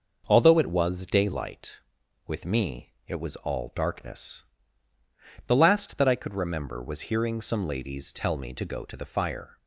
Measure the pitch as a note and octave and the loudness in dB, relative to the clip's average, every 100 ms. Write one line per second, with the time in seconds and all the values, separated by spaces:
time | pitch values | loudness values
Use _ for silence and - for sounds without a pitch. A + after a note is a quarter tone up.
0 | _ _ - G#2+ C#3+ E3 C3+ F2 F2 F2+ | _ _ 4 6 8 6 4 2 0 -2
1 | F#2 G2+ G2+ C#2 G1+ G1+ - - _ _ | 2 2 2 -2 -8 -10 -16 -16 _ _
2 | _ _ - D2+ F2 A2+ F2+ B1 - _ | _ _ -8 -6 0 0 0 -4 -14 _
3 | - E2 D#2+ - D#2+ C2+ A#1+ - D#2+ - | -8 -6 -6 -6 -4 -4 -6 -2 -2 -4
4 | A#1 G#1+ - - _ _ _ _ _ _ | -12 -6 -6 -6 _ _ _ _ _ _
5 | _ _ - - - B2+ E3 G3+ - - | _ _ -20 -20 2 6 6 4 0 2
6 | C3+ B2 - G2 F2 E2 C#2 A#1+ B1 D2+ | 2 2 -2 -4 -2 -2 -4 -8 -6 -6
7 | - A2 A#2 A2+ - A2 E2+ C2+ C#2 C2+ | -2 -2 0 -2 -2 0 -2 -4 -4 -6
8 | - - F#2+ D2+ B1+ C2 - A#1+ A1 C2 | -4 -2 -2 -2 -4 -6 -6 -6 -8 -10
9 | C#2+ - F2 A#1 - - | -4 -2 -2 -4 -10 -20